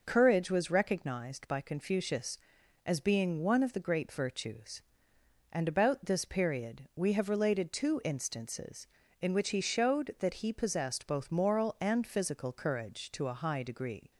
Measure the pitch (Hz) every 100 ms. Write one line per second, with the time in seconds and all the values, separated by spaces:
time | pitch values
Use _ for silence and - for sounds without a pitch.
0 | - 233 254 190 180 185 165 180 208 190
1 | 147 123 120 135 - 139 - 147 - 190
2 | - 131 - - _ _ _ _ - 165
3 | 202 202 180 160 175 247 262 196 175 160
4 | - - 127 - 117 - - - _ _
5 | _ _ _ _ _ 165 165 156 233 277
6 | - 185 - 190 175 135 117 123 139 -
7 | 190 208 196 208 214 196 170 - 294 311
8 | - 135 - 117 113 - - - - _
9 | _ _ 185 185 202 202 - - 240 294
10 | 277 - 185 - 220 220 214 170 131 -
11 | - 147 - 165 196 214 220 - 196 233
12 | 226 202 190 143 127 - 156 127 110 -
13 | - - 135 120 156 143 127 120 127 101
14 | -